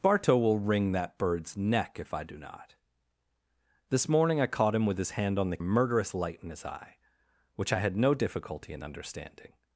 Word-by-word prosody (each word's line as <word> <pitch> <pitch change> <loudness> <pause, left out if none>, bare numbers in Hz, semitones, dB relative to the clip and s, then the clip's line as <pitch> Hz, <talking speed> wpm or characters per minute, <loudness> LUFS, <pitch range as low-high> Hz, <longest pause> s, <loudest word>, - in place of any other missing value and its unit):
"Bartow 195 -9 +5
will 110 -3 +4
wring 100 -2 +1
that 90 -2 -4
bird's 85 -1 -2
neck 105 +1 -1
if - - -11
I - - -4
do - - -15
not. - - -17 1.1
This 130 +3 +1
morning 160 -1 +4
I 130 - +3
caught 110 -1 +1
him 110 0 +2
with 100 -3 0
his 95 - -3
hand 100 -1 -2
on 95 -2 +1
the 85 - -4
a 85 - -6
murderous 115 0 +2
light 85 -2 -5
in 85 - -10
his 80 - -13
eye, - - -12 0.6
which - - -3
I - - +2
had 100 -1 -1
no 130 +7 +4
difficulty 140 - -5
in - - -12
understanding. 75 -1 -12
105 Hz, 205 wpm, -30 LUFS, 90-120 Hz, 1.1 s, Bartow